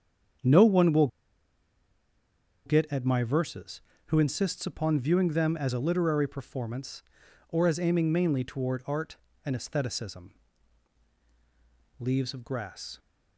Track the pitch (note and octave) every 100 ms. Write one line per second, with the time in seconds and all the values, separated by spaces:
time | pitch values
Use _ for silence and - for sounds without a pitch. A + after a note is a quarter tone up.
0 | _ _ _ _ B2+ D3+ A3 F#3 F3 D#3
1 | C#3 _ _ _ _ _ _ _ _ _
2 | _ _ _ _ _ _ - D3+ D3+ C#3
3 | B2+ B2 A#2 D3 E3+ G2+ - - _ _
4 | _ D#3 D3 - F#3+ - - - D#3+ D3+
5 | B2+ F3 F3+ D3+ D#3+ D#3+ C3+ A#2+ D3 F3
6 | E3+ D3+ C#3+ C#3+ - C3+ A2+ B2 C3+ -
7 | _ _ - _ _ E3 F3 D#3+ E3+ F3
8 | D#3+ E3+ F3+ C3+ B2+ C#3 B2+ B2+ - D3
9 | D#3+ - _ _ D3 B2 - D3+ B2 -
10 | G#2+ F2+ F2 _ _ _ _ _ _ _
11 | _ _ _ _ _ _ _ _ _ _
12 | A#2+ C3 B2+ C3 A#2 B2+ G2 - - -
13 | _ _ _